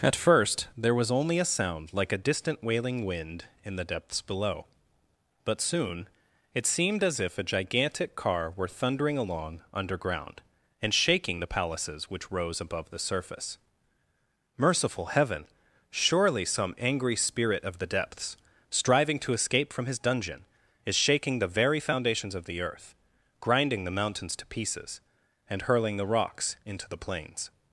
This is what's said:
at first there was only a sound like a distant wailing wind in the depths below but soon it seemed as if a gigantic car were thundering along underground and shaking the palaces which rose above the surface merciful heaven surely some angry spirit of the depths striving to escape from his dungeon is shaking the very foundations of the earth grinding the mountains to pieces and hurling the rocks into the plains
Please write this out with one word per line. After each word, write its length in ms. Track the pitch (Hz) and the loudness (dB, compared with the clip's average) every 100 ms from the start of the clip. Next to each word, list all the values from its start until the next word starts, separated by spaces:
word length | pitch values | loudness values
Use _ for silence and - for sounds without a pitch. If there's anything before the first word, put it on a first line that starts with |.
at 120 | 139 | 4
first 520 | - - 160 104 - - | 4 6 6 6 0 -6
there 200 | - 113 | -2 2
was 160 | 120 113 | 4 4
only 260 | 127 160 170 | 2 2 2
a 80 | |
sound 480 | 175 - 95 80 78 | 0 0 0 -2 -4
like 180 | 98 95 | -2 0
a 60 | 95 | 0
distant 460 | 135 151 - 151 | 0 0 -2 -4
wailing 420 | 113 113 127 123 | -2 0 0 -4
wind 400 | 101 87 80 85 - _ | -2 -4 -6 -10 -14 _
in 120 | 104 | -8
the 100 | 92 | -6
depths 360 | 85 82 _ - | -4 -6 _ -8
below 440 | - 95 104 78 - _ _ _ _ _ _ _ | -4 -2 -2 -2 -10 _ _ _ _ _ _ _
but 160 | - 110 | -2 0
soon 480 | - 170 110 85 - _ _ _ _ | 0 0 -2 -4 -10 _ _ _ _
it 100 | 123 | -2
seemed 380 | - - 180 208 | 0 2 0 2
as 160 | 190 131 | 0 0
if 180 | 92 - | -2 -2
a 140 | 95 | -2
gigantic 680 | 98 95 120 147 - 180 - | -2 2 2 2 -2 -6 -2
car 380 | 107 87 82 92 | 0 0 -2 -4
were 120 | 90 | -6
thundering 500 | - 127 135 147 143 | -2 -2 0 0 0
along 440 | 104 82 78 80 - | -2 -4 -6 -10 -8
underground 680 | 98 92 92 92 85 - - _ _ _ _ | -6 -4 -4 -2 -4 -6 -16 _ _ _ _
and 120 | 107 | 0
shaking 480 | - - 180 - 85 | 2 4 2 2 -4
the 120 | 85 | -2
palaces 520 | 104 87 80 - 76 | -2 -2 -2 -6 -8
which 260 | - 92 - | -8 -8 -4
rose 300 | 92 85 82 | -2 -2 -4
above 300 | 82 82 80 | -6 -6 -8
the 80 | - | -8
surface 600 | - 95 - - - - _ _ _ _ _ _ _ _ _ - | -4 -4 -4 -12 -10 -12 _ _ _ _ _ _ _ _ _ 2
merciful 500 | 151 180 131 - 87 | 4 4 0 -4 0
heaven 400 | 143 139 80 - _ _ _ _ | 2 4 0 -8 _ _ _ _
surely 540 | - - 170 202 120 | 0 2 4 4 2
some 320 | 87 - 95 - | 0 0 -2 0
angry 380 | 120 139 123 113 | 0 0 0 0
spirit 480 | - - 117 95 | 0 0 0 0
of 140 | 98 87 | -2 -6
the 80 | 87 | -2
depths 500 | 98 - - - - _ _ _ | -2 -2 -8 -12 -12 _ _ _
striving 480 | - - 127 151 147 | -2 4 6 6 0
to 140 | - | -2
escape 400 | 117 - 127 147 | -2 2 2 2
from 140 | - 123 | -4 -6
his 120 | 127 | -2
dungeon 460 | 120 127 85 - - _ _ _ - | 0 0 -2 -8 -16 _ _ _ -2
is 80 | |
shaking 460 | 95 - 139 - 127 | 2 4 4 2 0
the 60 | 95 | 0
very 320 | 98 127 151 | 4 2 2
foundations 560 | - 131 120 113 104 95 | 0 0 0 0 -4 -8
of 80 | |
the 160 | 87 87 | -6 -4
earth 340 | 87 - - _ _ _ _ _ | -4 -6 -20 _ _ _ _ _
grinding 440 | 113 123 143 113 | 2 4 4 0
the 60 | 90 | 0
mountains 460 | 95 104 98 90 - | 0 0 -2 -8 -8
to 100 | - | -8
pieces 540 | - 107 - - - _ _ _ _ _ | -6 -4 -6 -10 -16 _ _ _ _ _
and 120 | 98 | -4
hurling 340 | - 120 110 101 | 2 4 4 0
the 100 | 98 | 2
rocks 480 | 113 98 - - - | 2 0 -2 -6 -6
into 220 | 107 98 - | -10 -10 -8
the 100 | 80 | -10
plains 520 | - 90 76 - - _ _ | -4 -6 -6 -12 -12 _ _